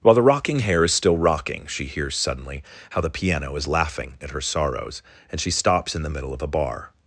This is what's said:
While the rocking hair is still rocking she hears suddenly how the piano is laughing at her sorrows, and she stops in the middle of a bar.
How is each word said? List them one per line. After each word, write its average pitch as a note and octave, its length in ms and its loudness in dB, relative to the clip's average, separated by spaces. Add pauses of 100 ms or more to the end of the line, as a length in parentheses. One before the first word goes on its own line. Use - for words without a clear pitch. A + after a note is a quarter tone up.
While A2+ 120 10
the A#2+ 80 6
rocking C#3 380 4
hair F2 260 2
is E2 80 2
still E2+ 240 4
rocking D#2+ 500 0
she - 160 -8
hears C#2 320 -6
suddenly C2+ 480 -6 (280)
how F2+ 100 -2
the D#2 100 -2
piano D2 460 -2
is C#2+ 100 -4
laughing D2 560 -2
at D2 80 -12
her D2+ 120 -6
sorrows, - 600 -4 (300)
and E2 80 -6
she F2+ 100 -2
stops F#2 460 2
in D#2+ 80 -2
the D2+ 60 -4
middle C2+ 260 -6
of C2 60 -8
a D2+ 60 -4
bar. C#2+ 440 -2 (160)